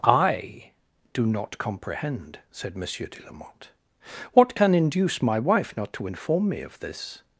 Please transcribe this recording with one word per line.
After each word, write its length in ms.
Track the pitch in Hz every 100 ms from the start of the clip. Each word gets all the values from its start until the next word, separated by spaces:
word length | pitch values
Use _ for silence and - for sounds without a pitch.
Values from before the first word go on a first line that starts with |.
"I 680 | 123 127 185 101 92 - - _ _ _ _
do 120 | -
not 320 | 113 107 104 -
comprehend," 800 | 110 98 - 82 151 123 76 - _
said 260 | - 101 92
Monsieur 300 | 90 - 85
de 160 | -
Lamotte. 440 | - 76 - _ - _ _ _ - - -
"What 240 | - 247
can 200 | - 202
induce 460 | 175 156 185 185 -
my 180 | 123 110
wife 380 | 139 214 - -
not 160 | 104
to 120 | -
inform 440 | 98 92 - 165 202
me 140 | 123
of 180 | 71 -
this?" 420 | 80 - - - _